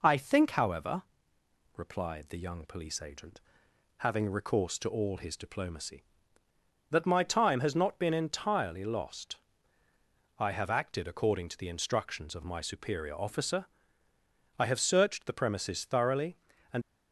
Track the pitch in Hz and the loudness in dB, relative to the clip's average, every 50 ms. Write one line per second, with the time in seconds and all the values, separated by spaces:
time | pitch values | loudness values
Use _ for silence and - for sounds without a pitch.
0 | - 160 147 135 - - - 285 311 - - - 120 98 85 82 - 110 139 190 | 8 6 6 6 4 4 6 6 6 6 6 2 4 4 2 -2 -2 -4 -4 -4
1 | - _ _ _ _ _ _ _ _ _ _ _ _ _ _ - 85 _ - 104 | -6 _ _ _ _ _ _ _ _ _ _ _ _ _ _ -12 -12 _ -4 -4
2 | 90 82 80 78 76 - - 87 87 90 87 85 80 - - 90 80 78 - - | -4 -2 -4 -6 -8 -10 -8 -6 -6 -6 -6 -8 -10 -10 -10 -10 -8 -6 -6 -8
3 | 78 73 71 - - 82 - - _ _ _ _ _ _ _ _ _ _ _ _ | -8 -10 -12 -14 -16 -18 -18 -20 _ _ _ _ _ _ _ _ _ _ _ _
4 | - 123 107 110 107 101 95 101 - - - 107 92 85 - - - 110 101 113 | -2 0 2 2 0 2 0 -4 -2 2 2 2 2 2 -4 -4 -4 -2 0 0
5 | 104 101 95 85 - 82 - - - - - 101 92 87 82 76 - - - 71 | 0 0 -2 -4 -6 -10 -8 -10 -12 -10 -6 -6 -6 -6 -6 -8 -10 -12 -12 -14
6 | _ _ _ _ _ _ _ _ _ _ _ _ _ _ _ _ _ _ 147 165 | _ _ _ _ _ _ _ _ _ _ _ _ _ _ _ _ _ _ 0 2
7 | 165 180 175 180 180 - - 220 233 190 139 123 135 147 131 165 180 202 - _ | 4 4 4 4 2 2 2 4 4 4 4 4 2 2 2 2 2 2 2 _
8 | 180 170 160 160 160 156 - - - 208 208 185 120 87 82 92 98 107 113 104 | 0 2 2 0 0 -2 -4 -4 -2 0 0 0 0 -2 -4 -6 -4 -2 -2 -2
9 | 71 - - - - _ - _ _ _ _ _ _ _ _ _ _ _ _ _ | -4 -6 -8 -14 -14 _ -16 _ _ _ _ _ _ _ _ _ _ _ _ _
10 | _ _ _ _ _ _ _ - 110 101 95 113 101 92 110 131 160 _ - - | _ _ _ _ _ _ _ -2 -2 -2 0 -2 -2 0 0 0 -2 _ -6 -6
11 | 87 90 82 - - 110 104 92 87 - - - 95 87 85 85 - - 123 110 | -6 -6 -6 0 2 2 2 2 -2 -8 -8 -8 -8 -8 -6 -6 -4 0 0 -2
12 | - - - - 76 76 - 87 78 90 87 82 80 - - - - - 101 82 | -2 -2 -10 -10 -10 -10 -10 -10 -8 -6 -6 -6 -6 -8 -10 -8 -6 -4 -4 -4
13 | 78 73 73 80 98 104 - - 143 - 170 190 180 _ _ _ _ _ _ _ | -4 -6 -6 -4 -6 -4 -4 -4 -4 -2 -4 -4 -6 _ _ _ _ _ _ _
14 | _ _ _ _ _ _ _ _ _ _ _ - 123 113 127 - - - 180 185 | _ _ _ _ _ _ _ _ _ _ _ -2 0 0 2 0 2 4 6 6
15 | 196 202 - - _ - - - 135 117 101 95 - - 87 - - _ - 123 | 6 6 2 -6 _ -8 -2 0 0 0 0 0 -4 -4 -6 -6 -4 _ 0 2
16 | 120 123 135 135 95 87 90 _ _ _ _ _ _ _ - 123 - _ _ _ | 2 2 2 0 -2 -4 -8 _ _ _ _ _ _ _ -6 -6 -6 _ _ _
17 | _ _ | _ _